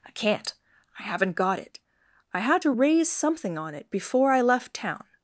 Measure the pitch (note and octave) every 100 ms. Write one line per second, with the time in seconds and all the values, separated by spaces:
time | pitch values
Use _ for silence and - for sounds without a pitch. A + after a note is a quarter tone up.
0 | - - G#3+ G#3 - - _ _ _ -
1 | G3+ - F#3+ E3+ F#3+ F#3+ - - _ _
2 | _ _ _ F3+ A3+ F4+ D#4+ A#3+ C#4 D#4+
3 | D#4+ - D4+ D#4+ G3+ D#3+ D#3 D3 - G3
4 | - B3+ C4+ C4 B3 B3 - - G3+ -
5 | - _